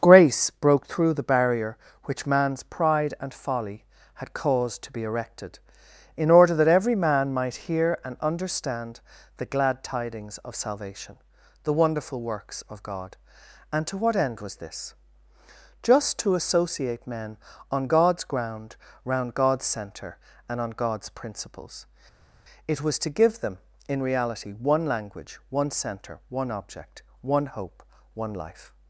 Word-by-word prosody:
Grace 175 -7 +10
broke 145 -2 +3
through 165 -2 +2
the 140 -2 -6
barrier 120 -4 +2 0.3
which 140 -1 -5
man's 140 -1 +1
pride 155 -3 +1
and 135 0 -8
folly 110 -7 -5 0.3
had - - -12
caused 125 -5 0
to - - -12
be 115 - -7
erected, 115 +1 -7 0.6
in 160 0 +2
order 175 0 +10
that 155 0 +4
every 190 +9 +5
man 145 -8 +2
might 130 -2 -4
hear 165 +1 +1
and 125 -1 -9
understand 150 -8 -3 0.4
the - - -5
glad 135 -1 0
tidings 115 -4 -7
of 120 -2 -13
salvation, 100 -2 -8 0.5
"the 150 - +1
wonderful 150 -4 +1
works 115 -3 -7
of 105 -1 -14
God." 95 -2 -10 0.5
And 155 +1 -1
to 195 - -5
what 230 +2 +1
end 135 - 0
was 100 -2 -10
this? - - -10 0.9
Just 265 +5 +5
to 200 -4 +1
associate 165 -8 0
men 110 -3 -9 0.3
on 135 -1 -2
God's 170 +5 +4
ground, 115 -4 -6 0.3
round 130 -2 -2
God's 130 -1 +2
centre, 105 -2 -5 0.3
and 120 0 -4
on 115 - -3
God's 115 -2 -4
principles. 110 -4 -12 0.8
It 150 -2 -2
was 155 -1 0
to 160 +6 -4
give 225 0 +5
them, 95 - -5 0.3
in 140 -1 -2
reality, 120 -5 -2
one 145 +9 +1
language, 105 -9 -6
one 145 +2 -1
centre, 105 -6 -6
one 130 0 -4
object, 100 -3 -11 0.2
one 145 +3 +1
hope, 100 -9 -11 0.3
one 110 -1 -7
life. 80 -4 -13
130 Hz, 145 wpm, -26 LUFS, 115-155 Hz, 0.9 s, Grace